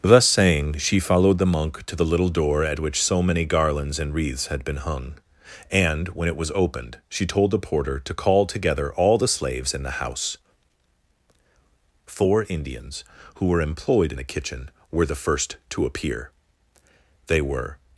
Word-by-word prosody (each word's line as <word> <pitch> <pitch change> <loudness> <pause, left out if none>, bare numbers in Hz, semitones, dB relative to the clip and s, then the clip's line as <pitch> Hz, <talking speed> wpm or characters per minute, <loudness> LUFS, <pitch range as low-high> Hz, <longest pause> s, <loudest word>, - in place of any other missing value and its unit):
Thus 120 +6 +9
saying, 75 -9 +4
she 95 +7 +3
followed 90 +2 +4
the 95 - +2
monk 80 -4 -1
to - - -8
the 85 - +1
little 85 +3 +2
door 75 -3 +1
at 75 -2 -2
which 75 -1 0
so 90 -2 +3
many 85 -2 +1
garlands 75 -2 0
and 75 -2 -4
wreaths 75 -5 -2
had - - -6
been 75 -2 -5
hung, 70 -4 -8 0.5
and, 85 -3 +2
when 85 -1 -4
it 85 - -2
was 80 -1 -4
opened, - - -2
she - - -3
told 100 0 +2
the - - +2
porter 70 0 -3
to 70 - -8
call 100 0 +3
together 70 -4 -2
all - - +4
the - - +2
slaves 65 +2 -1
in 70 - -7
the 65 - -6
house. - - -3 1.7
Four 105 +3 +2
Indians, 70 -8 -8 0.3
who 95 - -3
were 85 -2 +2
employed 75 0 +1
in 70 - -9
the 65 - -10
kitchen, 65 -2 -8 0.2
were - - +2
the - - -5
first - - -1
to - - -1
appear. - - -5 1.0
They 80 -1 +3
were 70 -1 -5
80 Hz, 175 wpm, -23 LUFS, 70-90 Hz, 1.7 s, Thus